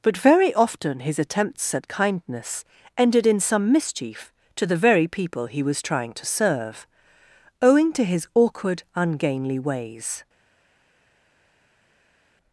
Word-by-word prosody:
But 220 -4 +1
very 330 +8 +6
often 170 - 0
his 155 +3 -4
attempts 200 +7 -2
at 130 - -6
kindness 175 - -4 0.3
ended 240 -2 +4
in 215 -2 +4
some 210 +3 +1
mischief 130 - -2 0.2
to 210 - -1
the 180 -3 0
very 170 -4 +5
people 170 -9 -6
he 140 +4 -5
was 145 +1 -2
trying 120 -7 -4
to - - -12
serve, 130 - -1 0.7
owing 295 +6 +6
to 265 - 0
his 175 -6 -2
awkward, 215 -6 +1
ungainly 140 -6 -2
ways. 120 -5 -6
175 Hz, 125 wpm, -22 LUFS, 135-225 Hz, 0.7 s, very